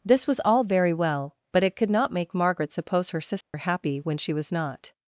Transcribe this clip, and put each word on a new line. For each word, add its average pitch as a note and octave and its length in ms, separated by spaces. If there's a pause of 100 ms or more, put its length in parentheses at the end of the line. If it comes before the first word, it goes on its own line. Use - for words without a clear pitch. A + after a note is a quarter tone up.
This B3 220
was C4+ 180
all A#3+ 200
very F#3 300
well; D3+ 420 (160)
but F#3 120
it F#3 120
could G#3 160
not G#3+ 200
make F3 220
Margaret F3+ 380
suppose F3+ 400
her D#3+ 100
sister - 360
happy D3 420
when D3+ 180
she - 160
was D3+ 180
not. D#3+ 420 (160)